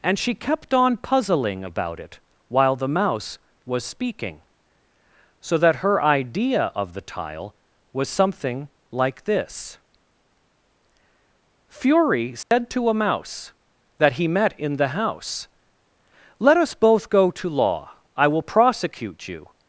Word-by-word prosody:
And 185 +4 +2
she 245 - -1
kept 295 +3 -4
on 255 -1 +4
puzzling 170 - 0
about 85 -2 -6
it - - -16 0.3
while 130 +2 +3
the 135 0 -4
Mouse 160 - -1 0.3
was 125 -1 -3
speaking, 115 - -7 1.0
so 165 - -1
that 165 0 +5
her 200 +1 +1
idea 150 - +1
of 100 -4 -5
the 100 - -9
tile - - -10 0.4
was 135 +1 -3
something 145 -8 -1 0.2
like 130 +2 -2
this: 210 0 -4 1.9
"Fury 260 - +2
said 235 - 0
to 245 -2 0
a - - +3
mouse, 215 -1 -3 0.5
That 150 -2 +6
he 170 -1 -1
met 195 +5 +1
in 145 -1 -3
the 140 -1 +2
house, 215 - -4 0.9
'Let 300 +3 +7
us 335 -5 +2
both 225 -1 +4
go 195 -3 +5
to 180 - -6
law: 140 -4 -1 0.2
I 145 +2 +5
will 160 +2 +1
prosecute 235 +5 +1
you. - - -13
170 Hz, 135 wpm, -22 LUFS, -, 1.9 s, Let